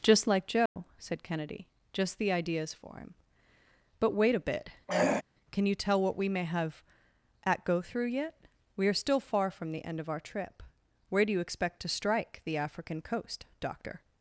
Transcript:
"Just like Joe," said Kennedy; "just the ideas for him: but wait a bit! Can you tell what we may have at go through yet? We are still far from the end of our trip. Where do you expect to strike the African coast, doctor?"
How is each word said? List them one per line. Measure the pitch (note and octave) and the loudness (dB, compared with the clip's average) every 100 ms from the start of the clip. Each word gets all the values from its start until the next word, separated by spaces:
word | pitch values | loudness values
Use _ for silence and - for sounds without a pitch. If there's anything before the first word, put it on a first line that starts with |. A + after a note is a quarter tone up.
"Just | - A3 | 8 6
like | - G3 - | 6 0 2
Joe," | A3+ A#3 - - - | 0 0 -2 -16 -18
said | - E3 | -10 -10
Kennedy; | - D#3+ D3+ - - _ _ | -6 -6 -6 -10 -14 _ _
"just | - F#3+ - | -4 -4 0
the | G#3 | 0
ideas | F3+ E3+ E3 D#3 | 0 0 -4 -4
for | - - - | -10 -16 -16
him: | - - _ _ _ _ _ _ _ _ | -16 -18 _ _ _ _ _ _ _ _
but | A3+ | 0
wait | G3+ A3 | 4 4
a | A3 | 4
bit! | C#3+ - - - - - - - - _ _ | 0 -4 -6 -18 -2 2 4 2 -4 _ _
Can | - G3+ | 0 2
you | G3 | 2
tell | G3+ G3 | 2 2
what | F#3+ - | 2 0
we | G3 | -2
may | F#3+ | 0
have | E3+ E3+ D#3+ - _ _ _ _ _ _ | -2 -2 -2 -6 _ _ _ _ _ _
at | F#3+ F3+ | 0 0
go | - F3 | 2 0
through | F3+ A#3+ A#3+ | 0 -4 -2
yet? | B3+ D#4+ _ - _ _ - | -2 -4 _ -20 _ _ 0
We | G3 | 0
are | |
still | G3 - C#4 | 2 2 2
far | - G#3 F#3+ | 2 0 0
from | - D#3+ | -4 -8
the | D#3 | -6
end | E3 E3 | -6 -6
of | D#3 | -4
our | D#3 | -6
trip. | - G#3 - - - _ _ _ _ | -6 -8 -8 -12 -20 _ _ _ _
Where | F#3+ G#3+ | 2 4
do | |
you | F#3+ | 2
expect | E3+ - F3 _ | -2 -2 -4 _
to | E3 | -6
strike | - G3+ A3 - - | -2 0 0 -2 -10
the | - D3+ | -4 -2
African | D3 - - D#3+ | -2 -6 -8 -8
coast, | - A#3 - - - _ | -4 -6 -4 -12 -14 _
doctor?" | C#3+ - - - _ _ | -8 -6 -12 -12 _ _